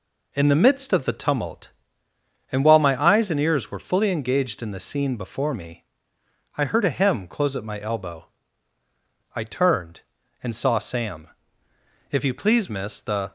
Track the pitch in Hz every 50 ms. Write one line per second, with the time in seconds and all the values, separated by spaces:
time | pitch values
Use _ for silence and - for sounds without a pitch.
0 | _ _ _ _ _ _ _ 143 143 147 143 151 190 262 269 - - - - 160
1 | 135 - 113 - - - 139 120 92 85 - _ - - _ _ _ _ _ _
2 | _ _ _ _ _ _ _ _ _ _ - 135 139 151 156 156 151 139 135 123
3 | 143 165 196 226 220 180 160 143 147 160 160 135 - - 101 95 - - 185 190
4 | 214 202 185 160 123 123 131 139 131 117 - - 117 107 98 92 - - - 143
5 | 143 139 127 107 - - - - 143 151 135 95 85 82 82 - _ _ _ _
6 | _ _ _ _ _ _ _ _ _ _ _ - 143 127 - 233 214 180 117 -
7 | 190 202 160 107 90 87 - - 147 143 135 127 104 110 107 104 101 110 117 107
8 | 98 87 85 80 - _ _ _ _ _ _ _ _ _ _ _ _ _ _ _
9 | _ _ _ _ _ _ - 120 - - - - 185 180 147 95 85 85 82 -
10 | _ _ _ _ _ _ _ _ - 120 110 - - 131 117 110 - - - 120
11 | 117 104 85 78 78 - _ _ _ _ _ _ _ _ _ _ _ _ _ _
12 | _ _ - 131 117 135 123 - - 208 233 240 196 - 107 98 95 104 - -
13 | _ - 104 101 98 98